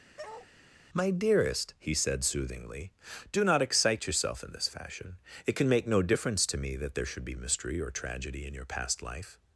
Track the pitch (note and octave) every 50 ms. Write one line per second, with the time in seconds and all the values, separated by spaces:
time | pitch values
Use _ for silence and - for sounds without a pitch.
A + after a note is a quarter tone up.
0 | _ - - D5+ D5+ G#4+ A4 A#4+ - - - - - - - - - - - E3+
1 | F#3 G3 F#3+ F3 G#3 A3 G#3+ F3 G2 C2+ - - - - - _ - D#2 D#2 -
2 | - - C2+ C2+ C2+ - - C#2+ C2+ C2 B1+ A#1 A#1+ A#1 A1+ C#2 F#2 F#2 _ _
3 | - - - - - - - G3 G#3 F#3+ E3 C#3 C#3 B2 - - - A2+ A2+ A#2
4 | - - - - - G#1+ - - - - - - - - - - - - - -
5 | - F#2 F2+ - _ - - - - - - - C#3+ C3 B2+ - - A2+ A2 G2
6 | F2+ F2 - - - C3 G#2+ F#2+ - - - C#2 C#2 C2+ C2 C2 D2 C#2 - C2+
7 | B1 - - B1+ B1+ B1 B1 B1 B1 B1 - - - A#1+ D2+ E2+ D2+ B1 A#1+ -
8 | - B1+ B1 C2 C2 C#2 C2 C2+ C#2 C#2 C#2 C2 C2 - - - B1 B1 - -
9 | - A#1+ B1 C#2 - - - _ _ _ _